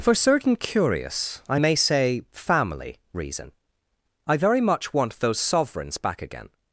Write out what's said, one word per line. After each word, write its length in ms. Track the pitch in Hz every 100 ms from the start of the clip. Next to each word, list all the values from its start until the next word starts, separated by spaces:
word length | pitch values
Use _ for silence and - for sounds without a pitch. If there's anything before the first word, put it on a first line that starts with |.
For 140 | -
certain 400 | 226 - 277 269
curious, 880 | 233 - 226 156 80 64 - - - -
I 120 | 139
may 180 | 156
say 480 | 156 - 143 127 123 -
family, 680 | - - 165 107 71 62 - _
reason, 380 | 90 71 69 62 _ _ _ _ _ _ _ -
I 80 | 151
very 240 | 190 254
much 320 | 226 165 -
want 260 | 147 120 -
those 220 | 120 110
sovereigns 560 | - 170 147 - 71 -
back 240 | 98 87
again. 300 | 71 60 50 _ _